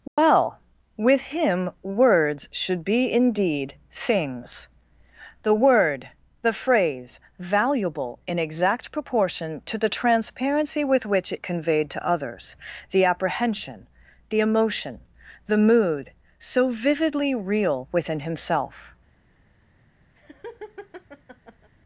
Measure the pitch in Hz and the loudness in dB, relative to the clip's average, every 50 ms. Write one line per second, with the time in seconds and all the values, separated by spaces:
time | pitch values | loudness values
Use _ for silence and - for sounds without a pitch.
0 | _ - _ 294 311 320 240 156 120 117 - _ _ _ _ _ _ _ _ - | _ -4 _ 2 4 6 6 4 4 0 -6 _ _ _ _ _ _ _ _ 0
1 | 214 247 269 262 - - 285 339 339 226 180 180 180 180 - _ - 190 196 208 | 4 4 4 4 2 -6 -4 -2 0 0 0 0 -2 -6 -8 _ -10 -6 2 4
2 | 262 254 202 170 156 147 147 143 - - - - - - 185 175 156 190 220 247 | 4 6 6 4 4 0 -2 -6 -10 -10 -8 -6 -4 -4 -4 -4 -2 -2 0 0
3 | 254 - - 240 254 247 214 208 202 170 151 143 135 143 - - _ _ - - | 0 0 2 2 2 2 2 0 0 0 0 -2 -4 -8 -10 -20 _ _ -14 -8
4 | - - 226 190 156 139 127 120 123 - - - - - _ _ _ _ _ _ | -2 0 0 0 0 -4 -8 -10 -4 -2 -2 -2 -2 -6 _ _ _ _ _ _
5 | - _ _ - - - - _ - 220 214 214 240 277 254 220 180 156 143 127 | -20 _ _ -20 -20 -20 -20 _ 0 0 2 4 6 6 6 6 4 2 -2 -6
6 | 135 - - _ _ _ _ _ - 233 208 - - 262 254 220 185 160 135 127 | -10 -18 -20 _ _ _ _ _ -2 -2 -2 0 0 2 4 4 4 2 -2 -6
7 | 123 127 - - _ _ _ - 180 175 202 202 226 262 294 254 196 170 151 156 | -8 -10 -10 -10 _ _ _ -16 -6 -2 0 0 2 0 0 0 -2 -4 -4 -4
8 | 131 120 120 _ _ - 175 175 165 156 156 165 175 185 220 254 - - - 302 | -8 -8 -8 _ _ -6 -2 -2 -2 -4 0 0 2 2 2 0 -6 -8 -8 -10
9 | 285 - - 226 196 175 - - 165 160 160 147 _ - - 214 220 208 - - | -8 -2 0 0 0 0 -2 -6 -6 -8 -10 -8 _ -6 -4 -2 -2 -2 -2 0
10 | - 240 233 226 220 - _ - 254 277 285 302 302 285 - 302 294 262 269 247 | 2 2 2 2 0 -4 _ -4 -4 -2 0 0 -2 -2 -2 -2 0 2 0 0
11 | - 208 202 190 - - 175 - - - 175 170 151 165 156 156 151 147 - - | 0 0 0 0 0 -2 -10 -8 -6 -6 -6 -4 0 0 0 0 0 -2 -4 -6
12 | - - 175 160 143 120 117 - - - - _ - - - - - _ - 190 | -2 -2 -2 -2 -2 -10 -10 -6 -6 -6 -6 _ -18 -18 -18 -18 -16 _ 2 2
13 | 185 180 175 - 190 180 - - 240 233 208 - - - 120 95 - _ _ _ | 4 4 2 0 -2 -4 -2 -2 -2 -2 -2 -4 -8 -10 -14 -18 -20 _ _ _
14 | - _ _ _ _ _ 220 214 214 214 220 220 220 220 202 - - 143 113 - | -20 _ _ _ _ _ 0 0 2 2 2 2 2 2 0 -2 -4 -6 -12 -14
15 | - _ _ _ - - - - _ - 214 214 214 220 233 233 208 175 156 139 | -20 _ _ _ -20 -20 -20 -20 _ 0 4 4 6 6 6 6 4 2 0 -4
16 | 139 - _ _ _ _ _ _ - - - 254 254 262 240 220 220 277 294 285 | -6 -14 _ _ _ _ _ _ -4 0 2 2 2 2 0 0 0 0 2 2
17 | 320 320 277 285 285 277 269 226 190 190 208 214 208 170 143 127 127 - - 175 | 0 0 0 0 -2 0 -2 -2 -2 -2 0 0 2 0 -2 -2 -6 -2 -2 -2
18 | 156 - 160 151 143 165 165 151 - - 170 147 127 - - - - - - _ | -2 -2 -6 -6 -4 -4 -2 -2 0 0 0 0 -2 -4 -10 -20 -20 -20 -20 _
19 | _ _ _ _ _ _ _ _ _ _ _ _ _ _ _ _ _ _ _ _ | _ _ _ _ _ _ _ _ _ _ _ _ _ _ _ _ _ _ _ _
20 | _ _ _ _ _ - 302 _ - 466 440 _ 415 - _ - 403 _ - 359 | _ _ _ _ _ -20 -20 _ -18 -18 -14 _ -16 -16 _ -18 -20 _ -20 -20
21 | _ _ 285 277 _ - 254 _ _ 240 226 _ _ _ _ _ _ | _ _ -20 _ _ -20 -20 _ _ -20 _ _ _ _ _ _ _